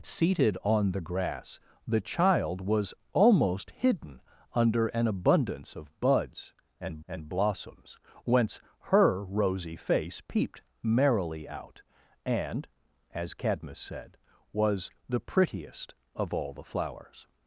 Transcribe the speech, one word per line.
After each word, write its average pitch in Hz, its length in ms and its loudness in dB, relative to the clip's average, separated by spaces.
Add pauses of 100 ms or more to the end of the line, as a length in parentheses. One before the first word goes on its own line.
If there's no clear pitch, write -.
Seated 156 600 2
on 104 280 2
the 92 100 -2
grass, 82 580 -4 (280)
the 110 140 2
child 101 600 0
was 104 320 0 (200)
almost 143 580 4
hidden 151 500 -2 (320)
under 117 340 2
an 117 200 0
abundance 98 680 0
of 76 240 -14
buds 117 540 0 (260)
and 85 280 -6
and 80 220 -8
blossoms, - 720 -4 (260)
whence 120 360 2 (220)
her 120 420 4
rosy 92 520 0
face 90 500 -2
peeped - 360 -2 (200)
merrily 107 640 2
out, - 340 -14 (440)
and, 107 420 -2 (440)
as 87 220 -6
Cadmus 85 460 -4
said, - 380 -12 (340)
was 104 380 0 (180)
the 120 120 -2
prettiest - 760 -4 (200)
of 90 200 -4
all 73 180 -4
the 69 120 -14
flowers. - 640 -8 (200)